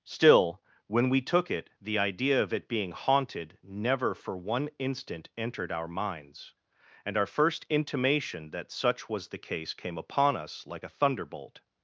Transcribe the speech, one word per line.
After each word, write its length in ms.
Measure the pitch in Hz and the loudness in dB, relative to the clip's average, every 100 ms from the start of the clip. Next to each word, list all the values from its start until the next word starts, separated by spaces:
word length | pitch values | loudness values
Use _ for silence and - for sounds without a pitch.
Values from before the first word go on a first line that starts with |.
"Still, 580 | - - 160 120 87 90 _ _ _ | -16 6 10 10 8 -4 _ _ _
when 220 | 110 127 | 0 4
we 120 | 131 | 2
took 300 | 127 175 175 | 2 0 0
it, 180 | 87 - _ | -6 -6 _
the 180 | 101 104 | -4 0
idea 440 | 101 92 135 135 | 0 -2 0 2
of 100 | 98 | 2
it 160 | 107 - | -2 -2
being 240 | 113 95 | -4 -4
haunted 640 | 87 - 139 131 85 80 - | -4 2 2 0 -8 -10 -16
never 500 | 101 98 113 131 120 | -12 -4 0 0 0
for 220 | 95 - | -2 -6
one 340 | 92 90 120 147 - | -6 -2 -2 -4 -4
instant 500 | 131 131 - 85 - - | -4 -4 -8 -10 -10 -6
entered 340 | 117 - 87 | -6 -4 -4
our 160 | 82 82 | -4 -4
minds, 680 | 87 101 80 71 71 - _ _ _ - - | -4 -4 -6 -12 -20 -20 _ _ _ -20 -10
and 100 | 101 | -2
our 100 | 104 | 0
first 400 | 101 - 160 - - | 0 2 2 0 -2
intimation 800 | 151 151 143 131 151 - 82 78 | -2 0 0 0 0 -2 -8 -8
that 200 | 87 - | -10 -10
such 360 | - 123 123 - | -2 0 0 -4
was 200 | 104 - | -6 -6
the 100 | 98 | -14
case 360 | - 87 80 | -6 -6 -6
came 240 | - 92 82 | -8 -8 -8
upon 380 | - - 143 | -4 2 2
us 300 | 104 78 - 73 | 2 -6 -12 -10
like 180 | 85 | -10
a 60 | - | -10
thunderbolt. 720 | _ 143 127 71 76 71 - _ _ | _ 0 2 -6 -10 -12 -18 _ _